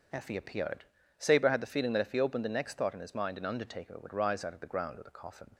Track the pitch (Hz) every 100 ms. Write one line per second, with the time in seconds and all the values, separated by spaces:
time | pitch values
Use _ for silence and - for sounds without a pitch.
0 | _ 135 - 101 - 104 78 - - _
1 | _ _ - 151 135 131 117 143 127 107
2 | 107 127 135 127 110 113 143 - 101 92
3 | 90 110 98 92 92 117 107 - - -
4 | - 101 104 101 87 87 - 92 85 -
5 | - - - - -